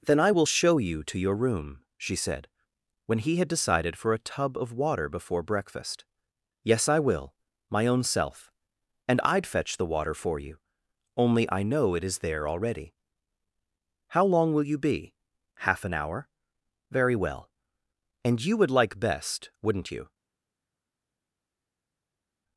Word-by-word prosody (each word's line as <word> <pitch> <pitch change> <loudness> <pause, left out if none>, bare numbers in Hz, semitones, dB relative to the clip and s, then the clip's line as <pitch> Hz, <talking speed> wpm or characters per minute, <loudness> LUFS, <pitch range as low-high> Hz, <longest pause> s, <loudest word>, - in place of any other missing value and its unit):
"Then 145 0 +5
I 200 +5 +7
will 165 -7 +5
show 170 +2 +5
you 85 - -3
to - - -6
your 95 +2 +1
room," 80 - -3
she - - -4
said, - - -3 0.6
when 115 0 +2
he 160 +9 0
had 180 - +2
decided 85 - +1
for 110 -1 +1
a 110 - -2
tub 140 +3 -4
of 120 - -5
water 145 +5 -1
before 85 0 -4
breakfast. 100 +3 -5 0.6
"Yes, 115 +3 +4
I 150 +1 +5
will, 75 - -1 0.4
my 105 +3 +2
own 125 +1 +3
self. - - -1 0.6
And - - +4
I'd - - +2
fetch - - -2
the 90 - -1
water 80 -1 -2
for - - -4
you, 70 -1 -13 0.6
only 120 -1 +4
I 95 +2 -1
know 105 - +2
it 85 - -3
is 95 -1 -2
there 75 -1 -3
already. 110 +9 -4 1.2
How 180 +3 +4
long 165 -4 +4
will 150 -1 +2
you 150 +1 -1
be? - - -2 0.4
Half - - +1
an - - -4
hour? - - -5 0.6
Very 125 -2 +3
well. 95 - -4 0.7
And 120 0 +1
you 220 +6 +2
would 165 - +4
like 130 -1 +3
best, - - -2
wouldn't 100 -4 -2
you?" - - -10
115 Hz, 155 wpm, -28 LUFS, 90-145 Hz, 1.2 s, I